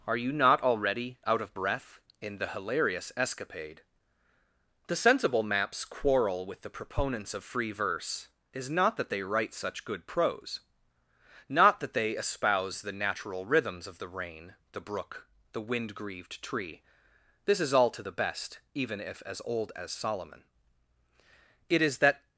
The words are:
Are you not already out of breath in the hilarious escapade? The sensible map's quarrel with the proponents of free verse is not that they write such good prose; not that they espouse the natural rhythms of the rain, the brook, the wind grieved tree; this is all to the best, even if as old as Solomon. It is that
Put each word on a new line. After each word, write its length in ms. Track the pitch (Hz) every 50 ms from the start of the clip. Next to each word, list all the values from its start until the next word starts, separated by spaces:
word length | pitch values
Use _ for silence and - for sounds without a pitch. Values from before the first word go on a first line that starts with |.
| _
Are 100 | 110 113
you 140 | 120 120 127
not 320 | 143 151 135 127 139 143 -
already 560 | 131 120 107 104 98 101 120 120 127 123 _ -
out 160 | 104 113 110
of 120 | 110 98
breath 480 | _ 95 92 95 107 131 - - - - _ _ _ _
in 160 | 113 104 101
the 100 | 95 95
hilarious 640 | 87 - 107 95 104 123 151 147 107 92 87 - - -
escapade? 640 | - 127 - - - 101 _ - 87 78 76 80 - _ _ _ _ _ _ _ _ _ _ _ _ _ _ _ _ _ _ _ _ _
The 80 | - 175
sensible 480 | - - 233 262 262 - 120 120 113 107
map's 400 | 107 101 101 101 - - - -
quarrel 640 | - - - - 143 135 131 117 101 92 90 92
with 160 | 92 - -
the 80 | - 101
proponents 640 | - - 110 - - - 143 139 127 107 101 - -
of 100 | 98 -
free 300 | - - 123 117 110 101
verse 560 | 101 104 95 85 78 - - - - - _ _ _ _ _ _
is 160 | 131 127 131
not 280 | 156 180 185 214 -
that 120 | - 123 -
they 140 | 107 98 98
write 300 | 92 104 110 113 - -
such 320 | - - 98 - - -
good 220 | - 104 87 -
prose; 540 | - - 170 170 131 73 - - - - - _ _ _ _ _ _ _ _ _ _ _ _ _ - - - - _
not 320 | 135 160 185 208 - -
that 120 | 143 - -
they 180 | 120 110 110
espouse 680 | 113 - - - - - - 107 101 95 95 95 90 -
the 120 | - 104 98
natural 520 | 98 101 101 95 - - 107 95 92 95
rhythms 420 | 104 143 160 127 104 90 90 85
of 120 | 101 87 -
the 80 | 98
rain, 480 | 87 90 95 90 85 80 80 82 92 95 _ _ _
the 100 | - 101
brook, 460 | 85 - 104 95 87 _ - - - _ _ _ _ _
the 100 | - 117
wind 340 | 107 110 123 120 113 107 104
grieved 460 | - 104 101 95 90 90 _ - -
tree; 400 | - - - 120 98 82 78 - _ _ _ _ _ _ _ _ _ _ _ _ _
this 160 | - 202 175
is 140 | 165 135 139
all 180 | 131 123 113
to 100 | - -
the 100 | 101 98
best, 500 | - - 107 87 80 - - - - - _ _ _
even 280 | 143 131 110 110 101
if 200 | 92 87 - - -
as 160 | - 98 - -
old 300 | - 120 113 107 101 -
as 160 | - 90 85
Solomon. 540 | - - - 110 107 95 85 78 - - _ _ _ _ _ _ _ _ _ _ _ _ _ _ _ _ _ _ - _ _ _ _ _ _ _
It 120 | 170 160
is 160 | 160 151 127
that 260 | - 147 143 143 - _ _ _